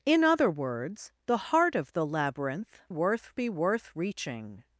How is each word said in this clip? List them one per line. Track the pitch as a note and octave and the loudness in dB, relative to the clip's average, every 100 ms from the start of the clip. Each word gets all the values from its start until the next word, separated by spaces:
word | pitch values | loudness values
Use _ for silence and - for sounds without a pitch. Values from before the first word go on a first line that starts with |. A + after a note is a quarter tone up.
In | - D#4+ | 4 4
other | D#4+ D#4+ B3 | 4 4 2
words | D3 C3+ A#2+ C3+ G#3 - _ - | 0 -4 -4 -6 -10 -18 _ -2
the | A#3 | -2
heart | - D#4+ F4 | 2 4 4
of | G3 D3 | 0 -2
the | F3 | -2
labyrinth | D3+ D#3 C#3+ C3+ C3+ C#3+ A3 - _ | 0 0 -2 -2 -4 -4 -10 -16 _
worth | D#3 F3+ A3+ - | -2 0 0 -4
be | - A#3+ | -6 -4
worth | E3+ F3 A3+ - | 0 0 0 -6
reaching." | D#3 F#3+ - - A#2 G#2+ G2+ _ | -6 -6 -6 -8 -8 -12 -16 _